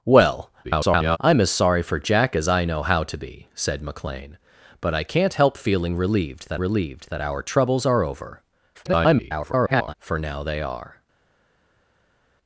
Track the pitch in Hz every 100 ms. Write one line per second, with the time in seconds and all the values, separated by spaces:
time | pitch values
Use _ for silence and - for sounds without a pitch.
0 | - 127 85 65 - _ - 80 98 85
1 | 80 82 156 151 92 - 92 87 85 80
2 | - 107 127 82 78 90 85 78 76 85
3 | 78 71 69 - - - - 71 73 -
4 | 76 67 71 78 _ _ - - 87 78
5 | 78 160 190 - 139 - - 95 85 87
6 | 92 107 78 76 - 80 92 107 80 65
7 | - - 73 71 - 139 127 131 135 120
8 | 78 - - - _ _ _ - - 170
9 | 160 147 - 76 73 131 113 131 - -
10 | - 80 78 71 73 76 71 60 57 -
11 | _ _ _ _ _ _ _ _ _ _
12 | _ _ _ _